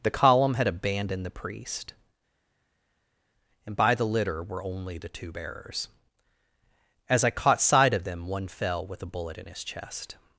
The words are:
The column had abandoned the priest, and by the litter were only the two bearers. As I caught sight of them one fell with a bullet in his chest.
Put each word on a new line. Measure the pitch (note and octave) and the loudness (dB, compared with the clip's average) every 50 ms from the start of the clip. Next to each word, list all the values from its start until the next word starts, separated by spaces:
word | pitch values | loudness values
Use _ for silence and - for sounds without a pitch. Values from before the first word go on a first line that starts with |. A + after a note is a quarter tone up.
| - | 0
The | - | -2
column | - - - C3 B2+ B2+ C3+ C3+ | 2 6 8 8 8 8 6 4
had | B2+ A#2 B2 G2+ | 2 2 0 0
abandoned | F2 F2+ - G2+ G2 G2+ G2+ F#2+ F#2+ F#2+ F#2 | 0 0 -2 -2 -2 -2 -2 -4 -4 -4 -4
the | F2+ | -8
priest, | - - - G2 G#2+ A2 B2 - - - - - - _ _ _ _ _ _ _ _ _ _ _ _ _ _ _ _ _ _ _ _ _ _ _ _ _ _ _ _ _ _ _ _ _ _ | -8 -8 -10 -10 -10 -10 -10 -10 -10 -10 -12 -14 -18 _ _ _ _ _ _ _ _ _ _ _ _ _ _ _ _ _ _ _ _ _ _ _ _ _ _ _ _ _ _ _ _ _ _
and | - G#2 | -10 0
by | G#2 G#2+ A2+ B2 | 2 4 4 4
the | A#2 A#2 | 2 2
litter | A2 A2 A2+ G#2+ F#2+ E2 D#2+ F2 | 0 2 0 0 0 -2 -4 -6
were | G#2 F#2 F#2 | -6 -6 -6
only | F#2+ F#2+ F#2 F#2+ F2+ F#2 F2 E2 | -6 -6 -6 -6 -6 -8 -8 -8
the | F2+ F2+ | -10 -10
two | - - F#2 E2+ | -10 -10 -12 -10
bearers. | E2+ F2+ E2 - - - - - - - - - _ _ _ _ _ _ _ _ _ _ _ _ _ _ _ _ _ _ _ _ _ _ _ | -10 -8 -10 -8 -10 -12 -12 -10 -8 -8 -8 -8 _ _ _ _ _ _ _ _ _ _ _ _ _ _ _ _ _ _ _ _ _ _ _
As | - C3 A#2+ B2 | 2 2 4 4
I | A#2+ | 2
caught | - - - C#3+ B2+ - | 0 4 4 4 4 4
sight | - - D3+ C3+ C#3 C3 A2 | 4 4 6 6 6 6 4
of | F#2 F2 | 0 -2
them | F2+ F2 E2+ F2 | -4 -6 -6 -6
one | F2+ F#2+ G2 F#2+ | -4 -4 -4 -4
fell | F#2 - - G#2+ F#2 F2 E2+ F2 | -6 -6 -4 -2 -2 -2 -2 -4
with | F#2+ F#2 - - | -6 -8 -10 -10
a | E2+ | -8
bullet | - F2+ E2+ E2 D#2+ | -6 -6 -6 -6 -8
in | - - | -10 -12
his | - F2 - - | -14 -12 -12 -12
chest. | - - - - - - - - - - - _ _ _ | -10 -10 -10 -12 -10 -12 -12 -12 -14 -16 -20 _ _ _